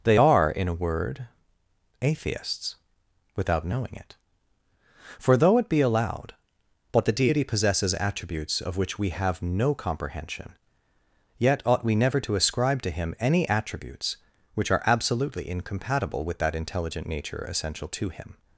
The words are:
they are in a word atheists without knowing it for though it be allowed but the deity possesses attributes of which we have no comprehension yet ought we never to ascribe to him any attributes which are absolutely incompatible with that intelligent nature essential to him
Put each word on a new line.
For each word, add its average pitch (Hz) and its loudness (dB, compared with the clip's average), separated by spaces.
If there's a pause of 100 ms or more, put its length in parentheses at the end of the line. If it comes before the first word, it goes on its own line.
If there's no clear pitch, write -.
they 107 6
are 113 8
in 92 -2
a 85 -2
word 90 -2 (720)
atheists - -4 (580)
without 82 0
knowing 113 -4
it - -16 (1040)
for 127 6
though 180 6
it 240 0
be 151 4
allowed 113 0 (580)
but 113 4
the - 4
deity 127 2
possesses 101 0
attributes 85 -4
of 87 -4
which 95 -2
we 101 0
have 90 -2
no 101 0
comprehension - -8 (840)
yet 127 2
ought 120 2
we 113 2
never 127 4
to 101 -2
ascribe 127 0
to 92 -2
him 82 -4
any 156 2
attributes - -4 (380)
which 107 -2
are - 2
absolutely 117 0
incompatible 92 -4
with 82 -4
that 78 0
intelligent 82 -4
nature - -6
essential - -6
to - -6
him - -12 (220)